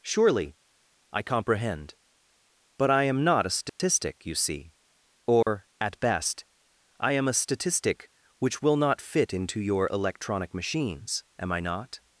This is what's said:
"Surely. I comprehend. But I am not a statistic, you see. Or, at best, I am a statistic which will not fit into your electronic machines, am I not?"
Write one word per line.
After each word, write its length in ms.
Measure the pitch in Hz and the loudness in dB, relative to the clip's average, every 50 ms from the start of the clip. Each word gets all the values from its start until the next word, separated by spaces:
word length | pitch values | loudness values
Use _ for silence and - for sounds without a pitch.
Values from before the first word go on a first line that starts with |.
"Surely. 540 | _ - - 214 226 214 143 104 80 71 - _ _ _ _ _ _ _ _ _ _ _ - | _ -2 2 4 4 4 4 2 -2 -4 -10 _ _ _ _ _ _ _ _ _ _ _ -6
I 80 | 101 | -6
comprehend. 720 | 101 - 131 117 104 - 113 104 117 113 90 76 73 - - _ _ _ _ _ _ _ _ _ _ _ _ _ _ _ _ | -2 0 -2 0 2 2 0 0 0 -4 -4 -6 -10 -16 -18 _ _ _ _ _ _ _ _ _ _ _ _ _ _ _ _
But 140 | - 135 135 | 0 2 4
I 120 | 135 135 139 | 4 4 4
am 200 | 139 131 135 147 | 2 2 2 4
not 220 | 170 165 120 90 | 4 4 4 2
a 100 | 92 - | 0 -2
statistic, 720 | - - - _ - - 185 - - - 80 - _ - | -4 -4 -6 _ -2 0 0 0 0 -2 -4 -6 _ -8
you 100 | 80 78 | -6 -2
see. 360 | - - - 78 69 71 80 _ _ _ _ _ _ _ _ _ _ _ | -2 0 -2 -2 -6 -8 -16 _ _ _ _ _ _ _ _ _ _ _
Or, 400 | - 120 117 113 110 107 98 - _ _ _ | 4 4 4 4 4 0 -4 -8 _ _ _
at 200 | 107 104 - _ | -4 -4 -2 _
best, 460 | - 120 104 82 - - - - - _ _ _ _ _ _ _ _ _ _ _ | 0 0 0 0 -2 -4 -6 -6 -12 _ _ _ _ _ _ _ _ _ _ _
I 120 | - 127 139 | -2 0 0
am 140 | 139 135 | 2 0
a 60 | 135 120 | 2 0
statistic 760 | - - - 139 - - 185 - - - 107 - - - _ _ _ _ _ _ _ | 0 0 -2 -4 -4 -2 -2 -2 2 2 0 -2 -2 -6 _ _ _ _ _ _ _
which 220 | 131 131 - - | -2 -2 -2 2
will 160 | - 151 151 | 2 2 4
not 240 | 147 147 143 135 - | 4 4 2 0 -2
fit 320 | - - - 160 127 - - | -4 -2 0 0 0 2 0
into 260 | 92 95 90 - 110 | -4 -4 -2 -4 -4
your 280 | 101 101 98 95 95 - | 0 0 2 2 2 0
electronic 600 | - 101 98 95 - - - - 107 95 92 - - | 0 0 -2 -2 -2 -4 -6 -4 -2 -2 -4 -4 -6
machines, 720 | 92 87 - - 160 147 107 82 71 110 - - - _ _ _ | -6 -6 -4 -2 -2 -2 -2 -4 -8 -8 -6 -8 -8 _ _ _
am 140 | - 92 92 | -8 -4 -2
I 80 | 87 87 | -2 -2
not?" 420 | 87 87 87 98 120 - - - _ _ _ _ | -2 -4 -4 -6 -8 -12 -18 -20 _ _ _ _